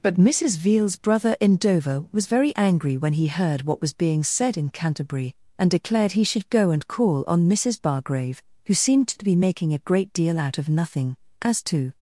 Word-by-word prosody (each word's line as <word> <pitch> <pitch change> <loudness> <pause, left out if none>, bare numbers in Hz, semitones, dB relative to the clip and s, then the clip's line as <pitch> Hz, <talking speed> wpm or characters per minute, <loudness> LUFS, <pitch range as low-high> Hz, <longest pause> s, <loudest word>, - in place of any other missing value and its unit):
But 195 -3 +1
Missus 255 - +4
Veal's 205 +3 +2
brother 220 +3 +1
in 200 -2 +5
Dover 155 -7 0
was 215 -1 -1
very 260 +8 +1
angry 165 -9 +1
when 150 +2 -1
he 160 0 +1
heard 150 -3 -2
what 150 +1 -3
was 155 -4 -2
being 160 -2 0
said 250 - 0
in 145 -3 -3
Canterbury, 140 -4 -5 0.2
and 185 -1 +4
declared 205 +3 0
he 220 +2 +2
should 205 +1 -1
go 210 -7 +3
and 150 -2 -2
call 190 - 0
on 170 +1 +3
Missus 210 +3 +1
Bargrave, 135 -4 -4 0.3
who 205 - +2
seemed 265 +6 +4
to 210 - -5
be 190 -3 +3
making 175 -3 +1
a 145 - -4
great 190 +2 0
deal 165 -1 0
out 140 -4 -3
of 155 0 -5
nothing. 155 -5 -2 0.2
As 235 -2 0
to 135 -6 -3
175 Hz, 205 wpm, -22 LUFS, 150-210 Hz, 0.3 s, in